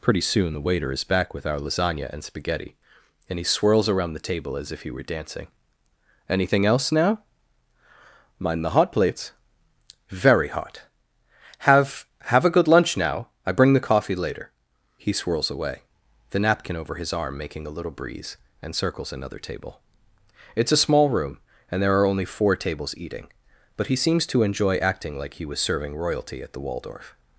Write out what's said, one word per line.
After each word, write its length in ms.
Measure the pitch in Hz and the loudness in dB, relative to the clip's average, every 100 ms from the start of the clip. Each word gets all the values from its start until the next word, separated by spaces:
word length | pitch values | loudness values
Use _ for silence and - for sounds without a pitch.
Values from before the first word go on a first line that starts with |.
Pretty 200 | - 98 | 4 2
soon 340 | - 110 87 | 2 0 0
the 80 | 76 | -2
waiter 300 | 78 90 69 | -2 0 -2
is 100 | 67 | -6
back 300 | - 92 90 | 0 0 0
with 120 | 80 78 | -6 -6
our 120 | 73 | -4
lasagna 520 | 71 - 87 78 67 | -4 -2 -2 -2 -8
and 140 | 76 | -10
spaghetti, 520 | - 78 78 80 - _ _ _ _ _ _ | -12 -10 -6 -6 -8 _ _ _ _ _ _
and 80 | 87 | -6
he 60 | |
swirls 460 | 87 - 104 110 104 | -4 2 4 4 4
around 240 | 95 87 | 0 -2
the 60 | 78 | -6
table 360 | - 85 76 69 | -6 -6 -4 -8
as 160 | 76 | -8
if 120 | 78 | -10
he 60 | 76 | -10
were 140 | 64 | -10
dancing. 440 | - 80 78 - 73 _ _ _ _ _ _ _ - | -8 -8 -8 -12 -14 _ _ _ _ _ _ _ -2
"Anything 360 | 95 92 101 101 | 0 2 2 4
else 240 | 127 - | 2 2
now? 320 | 156 175 214 _ _ _ _ _ _ _ - - - _ _ | 2 2 0 _ _ _ _ _ _ _ -20 -20 -20 _ _
Mind 240 | 87 82 | -4 -2
the 80 | 80 | 2
hot 220 | 110 185 | 2 2
plates, 400 | - 92 - - _ _ _ _ _ _ - _ | 2 2 0 -14 _ _ _ _ _ _ -20 _
very 400 | 92 135 113 71 | 2 4 4 2
hot! 360 | - - - - _ _ _ _ _ - - | -6 -8 -16 -20 _ _ _ _ _ -20 -2
Have 460 | - 139 139 - - _ | 6 6 6 -6 -20 _
Have 200 | - 123 170 | 2 4 6
a 100 | 175 | 4
good 120 | 151 | 8
lunch 300 | 165 165 - | 6 6 0
now. 320 | 80 69 123 _ - | -2 -2 -8 _ -4
I 60 | |
bring 220 | - 131 | 4 6
the 140 | 135 - | 6 4
coffee 260 | 107 - | 2 2
later." 380 | 90 80 - - _ _ _ _ _ | -4 -4 -6 -14 _ _ _ _ _
He 160 | - | -4
swirls 360 | 98 - 80 - | -2 -2 -2 -4
away, 340 | 71 73 64 _ _ _ _ _ | -6 -6 -8 _ _ _ _ _
the 80 | 101 | 0
napkin 360 | 104 107 - 85 | 0 0 -4 -8
over 200 | 80 - | -6 -8
his 180 | 82 | -6
arm 240 | 87 71 69 | -4 -4 -6
making 280 | 73 - 76 | -10 -10 -10
a 60 | |
little 200 | 78 - | -8 -10
breeze, 460 | - 64 - - - _ _ | -8 -10 -10 -14 -18 _ _
and 140 | 82 - | -10 -4
circles 360 | 90 - 69 | -4 -6 -10
another 280 | 67 67 - | -10 -10 -12
table. 420 | - - - - _ _ _ _ _ _ - | -12 -10 -12 -16 _ _ _ _ _ _ -8
It's 200 | - 123 | -4 2
a 100 | 151 | 2
small 260 | - 151 147 | 4 4 4
room, 300 | 110 71 - _ _ _ | 2 -2 -8 _ _ _
and 100 | 95 | 0
there 160 | 98 98 | 2 4
are 80 | 98 | 4
only 200 | 98 90 | 2 -4
four 320 | - 104 92 | 0 2 2
tables 380 | 92 76 71 - | -2 -4 -8 -8
eating, 360 | 85 - - _ _ _ _ - | -10 -12 -14 _ _ _ _ -8
but 100 | 104 | -2
he 80 | 127 | 0
seems 300 | - 165 - | 2 0 2
to 160 | 127 | 2
enjoy 320 | 104 101 101 95 | 2 2 0 2
acting 400 | 92 95 78 71 | 0 -2 -8 -8
like 180 | 71 - | -10 -10
he 100 | 76 | -8
was 140 | 69 | -6
serving 360 | - 80 73 73 | -2 -4 -4 -4
royalty 460 | 85 71 - 65 | -4 -4 -8 -12
at 100 | 65 | -12
the 60 | 67 | -10
Waldorf. 560 | 69 62 - 50 - _ _ | -8 -8 -10 -16 -18 _ _